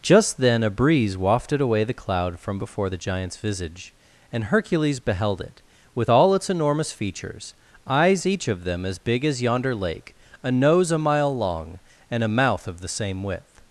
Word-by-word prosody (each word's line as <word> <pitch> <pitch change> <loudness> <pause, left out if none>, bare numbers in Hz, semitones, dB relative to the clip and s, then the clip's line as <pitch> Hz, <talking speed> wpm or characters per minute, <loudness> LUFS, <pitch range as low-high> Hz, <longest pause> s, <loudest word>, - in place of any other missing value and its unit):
Just 205 +7 +6
then 120 -3 +3
a 110 - +2
breeze 120 -1 +2
wafted 115 +10 +1
away 110 -5 +2
the 125 - -3
cloud 90 -5 -4
from 100 +2 -6
before 100 0 -5
the 95 -1 -5
giant's 90 0 -6
visage, 90 -3 -7 0.4
and 115 -2 -4
Hercules 170 - +1
beheld 105 -5 -2
it, - - -14 0.3
with 120 0 -1
all 185 +11 +7
its 195 +1 -1
enormous 155 -3 0
features; 90 - -9 0.3
eyes 175 +6 +4
each 185 -4 -1
of 95 -6 -3
them 90 0 -4
as 95 -1 -6
big 120 +7 -1
as 145 -5 0
yonder 125 +1 0
lake, 90 -6 -7 0.3
a 130 - -2
nose 155 +7 +4
a 165 - +2
mile 150 -2 +2
long, 90 -5 -5 0.3
and 120 -1 -1
a 110 - +1
mouth 120 -3 +1
of 90 -1 -10
the 95 - -11
same 95 -3 -4
width. 95 -3 -9
115 Hz, 190 wpm, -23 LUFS, 95-145 Hz, 0.4 s, all